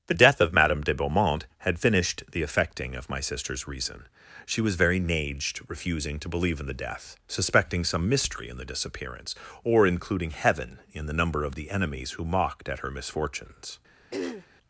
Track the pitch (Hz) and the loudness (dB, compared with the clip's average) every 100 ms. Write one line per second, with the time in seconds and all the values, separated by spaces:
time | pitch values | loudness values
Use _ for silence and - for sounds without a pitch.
0 | _ 180 127 139 82 82 78 73 73 67 | _ 8 8 8 4 6 6 4 0 0
1 | 71 85 98 76 - _ 95 85 120 98 | 2 4 4 2 -4 _ -4 0 2 2
2 | 87 - - 85 76 - 82 - 64 64 | 0 -6 -8 -4 -2 0 -2 -4 -8 -8
3 | - 67 - 65 - 64 - 65 - - | -6 -6 -4 -6 -6 -8 -8 -8 -8 -10
4 | - _ - - - - 110 90 87 92 | -20 _ -20 -20 -6 0 0 4 4 4
5 | 85 80 73 71 - - - - 87 80 | 2 0 -2 -4 -6 -8 -10 -8 -4 -2
6 | 73 76 87 85 87 73 69 64 62 - | -2 -6 -4 0 0 0 -4 -6 -8 -8
7 | - - - - 98 113 - 87 85 85 | -14 -20 -8 -4 4 4 4 -2 0 0
8 | 90 139 - - 58 62 65 64 - - | 0 0 0 -6 -10 -10 -8 -8 -8 -8
9 | 64 53 - - - - 120 117 98 87 | -10 -10 -12 -14 -16 -6 4 6 6 4
10 | - 95 82 - 123 73 64 - - 76 | -2 -2 -2 2 2 2 -6 -14 -14 -8
11 | 76 78 85 76 73 76 73 98 82 65 | -2 0 0 0 -4 -6 -6 -2 -2 -4
12 | 64 - 82 92 78 - - 64 65 71 | -8 -6 -2 0 0 -4 -8 -8 -8 -8
13 | - 78 76 - - - - - _ _ | -8 -4 -4 -6 -12 -16 -16 -16 _ _
14 | _ - 262 220 - _ | _ -8 -6 -10 -18 _